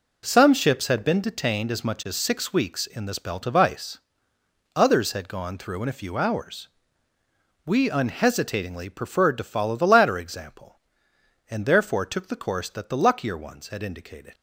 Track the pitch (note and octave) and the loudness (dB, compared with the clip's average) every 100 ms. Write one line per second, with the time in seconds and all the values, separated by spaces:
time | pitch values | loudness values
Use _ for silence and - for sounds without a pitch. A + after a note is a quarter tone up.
0 | _ _ - A#3+ C#4+ C4 D#3 B2+ - A#2+ | _ _ 4 8 8 8 4 2 0 0
1 | G#2+ F#3+ G3+ - B2+ G#2 A2+ A#2 A#2 G#2+ | 2 0 -2 -4 -2 -2 -2 -2 -4 -4
2 | G2 F2+ - A#3+ - F3+ F#2+ - - B2 | -6 -4 -4 -4 -2 -2 -2 -6 -8 -8
3 | G2 F#2+ F#2 F2+ B2 D3+ C#3 C#2+ - - | -8 -8 -6 -6 0 2 2 0 -14 -16
4 | _ _ _ _ _ _ _ - B3 D3+ | _ _ _ _ _ _ _ 2 4 4
5 | G#2 G2+ F2+ G2 F2+ F#2 - F#2 B2 - | 2 -6 -8 -8 -8 -8 -8 -6 -6 -6
6 | F#2 G2+ G3+ A3+ - - - _ _ _ | -8 -2 -2 -2 -8 -16 -18 _ _ _
7 | _ _ _ _ _ _ - A#3 C4+ C#3+ | _ _ _ _ _ _ -2 0 2 0
8 | B2 - E3+ - - A2 F2+ F2 F#2 - | -2 2 2 2 -2 -4 -4 -8 -10 -10
9 | G#2+ - F3+ A#2+ G2+ A2+ G#2+ A#2 F3 A3+ | -4 2 2 2 -4 -2 -2 0 6 6
10 | F3+ F2+ E2+ F2 D#2+ - - _ _ _ | 6 0 -8 -12 -14 -20 -20 _ _ _
11 | _ _ _ _ _ A2 G#2 F#3 G#3 G2+ | _ _ _ _ _ -6 2 2 2 -4
12 | F#2 F#3 - A3+ - F#2 - - - C3 | -2 -6 -6 -8 -4 -4 -6 -10 -6 2
13 | A3+ B3 A#2 E2 D2+ C#2 - G#2 G2+ E2+ | 2 2 -6 -8 -12 -16 -14 -10 -8 -10
14 | - D2+ - - | -16 -20 -20 -20